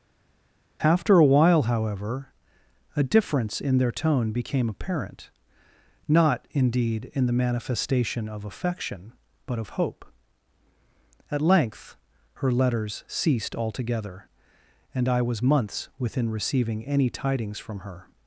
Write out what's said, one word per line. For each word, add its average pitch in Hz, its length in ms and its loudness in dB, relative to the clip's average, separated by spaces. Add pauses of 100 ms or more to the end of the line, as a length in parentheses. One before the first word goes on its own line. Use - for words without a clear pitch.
(840)
"After 180 340 4
a 165 80 10
while, 151 380 6
however, 110 640 -2 (680)
a 143 60 2
difference 131 580 0
in 131 160 2
their 127 140 2
tone 123 420 0
became 120 380 -2
apparent. - 600 -6 (760)
Not, 151 440 4
indeed, 117 600 0
in 131 120 2
the 120 60 0
manifestation 120 960 -2
of 107 160 -8
affection, 104 680 -6 (340)
but 120 120 -4
of 110 120 -6
hope. - 360 -4 (1200)
At 147 120 -2
length 160 540 0 (380)
her 131 180 0
letters 120 560 -2
ceased - 480 -2
altogether; 113 720 -6 (680)
and 127 140 0
I 123 140 2
was 117 200 -2
months 131 560 0
within 120 320 -2
receiving 110 560 -2
any 139 240 2
tidings 120 480 -4
from 101 220 -10
her. 92 280 -12 (180)